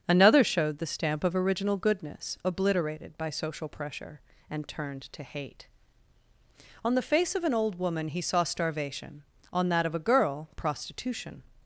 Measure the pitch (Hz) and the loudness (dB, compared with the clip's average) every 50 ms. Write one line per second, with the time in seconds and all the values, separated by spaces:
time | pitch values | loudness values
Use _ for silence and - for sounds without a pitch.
0 | _ - 175 180 190 214 233 294 233 - - - 156 151 147 147 165 - - - | _ 4 6 10 10 10 10 8 6 6 2 0 0 0 -2 -4 -6 -8 -4 -2
1 | - 151 151 147 185 180 165 185 185 190 185 - 196 202 202 185 - 214 208 - | 0 0 0 0 0 0 0 2 0 0 0 0 0 -2 -2 2 2 0 0 0
2 | - 147 - - - - - - - 185 170 - 190 202 196 185 156 151 156 156 | -4 -12 -12 -10 -10 -12 -12 -4 -4 -4 -2 2 0 2 2 2 0 -2 -6 -8
3 | 160 156 151 - 160 160 143 - - 156 156 - 160 151 - - 147 143 - - | -12 -14 -8 -6 -6 -6 -4 -4 -6 -6 -6 -6 -8 -10 -8 -8 -8 -8 -8 -10
4 | - - 151 143 _ _ - - _ - 156 151 147 - - - 147 143 139 135 | -12 -12 -14 -16 _ _ -20 -20 _ -8 -6 -6 -6 -6 -8 -8 -6 -6 -8 -10
5 | - - - - 143 - - 147 143 - - - - - _ _ _ _ _ _ | -12 -14 -14 -14 -14 -10 -8 -10 -10 -10 -14 -18 -20 -20 _ _ _ _ _ _
6 | _ _ _ _ _ _ _ _ _ _ _ - - - - - - 233 247 254 | _ _ _ _ _ _ _ _ _ _ _ -20 -20 -20 -20 -6 -2 0 0 0
7 | 240 - 294 320 359 349 - 381 339 320 247 226 220 220 180 175 180 175 165 160 | 2 4 2 2 2 2 -2 0 0 2 2 2 2 0 0 0 -2 0 0 0
8 | 156 156 135 180 165 - - 175 170 - - - 175 165 151 151 147 139 - - | -2 -2 -4 -4 -4 0 2 2 2 0 -2 -2 -2 -2 -2 -2 -6 -6 -6 -10
9 | - 139 143 147 - _ _ _ - - - 180 180 180 175 170 165 160 151 165 | -12 -12 -16 -18 -20 _ _ _ -20 -4 -2 0 2 2 2 2 0 0 -2 -2
10 | 156 226 247 269 202 147 139 147 156 - - - - 156 143 - - - - - | 2 4 4 4 4 2 0 -4 -8 -12 -12 -4 -2 -2 -2 -2 -10 -12 -12 -8
11 | - 254 240 - - 156 - 135 - - - - - | -6 -6 -6 -6 -8 -12 -12 -14 -18 -20 -20 -20 -20